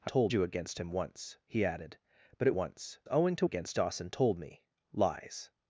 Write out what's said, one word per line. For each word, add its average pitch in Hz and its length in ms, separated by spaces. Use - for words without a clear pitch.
I - 80
told 120 280
you 101 120
against 87 360
him 85 120
once," - 540
he 110 180
added, 82 340
"but 123 100
it 131 60
once - 560
owing 175 280
to 180 100
against 87 360
Dawson 87 360
told 113 280
me 76 260
lies." - 580